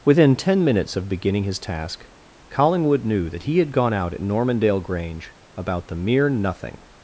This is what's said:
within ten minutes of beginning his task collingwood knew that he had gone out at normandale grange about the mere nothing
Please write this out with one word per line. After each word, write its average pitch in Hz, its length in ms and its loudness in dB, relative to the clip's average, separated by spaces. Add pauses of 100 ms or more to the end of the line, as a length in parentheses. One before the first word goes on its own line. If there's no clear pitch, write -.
within 143 320 6
ten 190 280 0
minutes 117 320 0
of 95 120 -4
beginning 98 360 -2
his 98 160 -6
task - 480 -8 (420)
collingwood 147 560 2
knew 101 240 0
that 85 160 -10
he 156 140 0
had 156 140 2
gone 123 200 2
out 90 220 -2
at - 80 -8
normandale 107 580 2
grange 85 540 -8 (240)
about 90 300 -6
the 82 80 -8
mere 127 340 2
nothing 98 500 -4 (240)